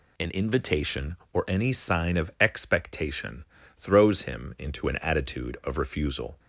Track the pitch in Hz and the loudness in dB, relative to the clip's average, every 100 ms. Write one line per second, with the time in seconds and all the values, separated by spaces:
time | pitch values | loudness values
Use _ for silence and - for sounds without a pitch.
0 | _ _ 85 92 107 127 - 78 71 - | _ _ -4 -2 0 0 2 0 0 -4
1 | 69 87 - 90 - 95 127 127 - 87 | -6 -8 -4 -2 0 0 0 0 0 0
2 | 85 87 78 - 107 - - 92 - - | 2 0 -2 2 2 2 0 0 0 -6
3 | 76 71 50 62 - - - _ - 98 | -4 -4 -8 -12 -20 -20 -20 _ 4 8
4 | 107 98 - 58 64 - 73 69 71 - | 8 4 -2 -8 -12 -10 -8 -4 -4 -2
5 | 80 78 67 - 60 62 - 67 65 73 | 0 0 0 -4 -8 -8 -6 -4 -4 -2
6 | 76 65 60 - | -2 -2 -8 -10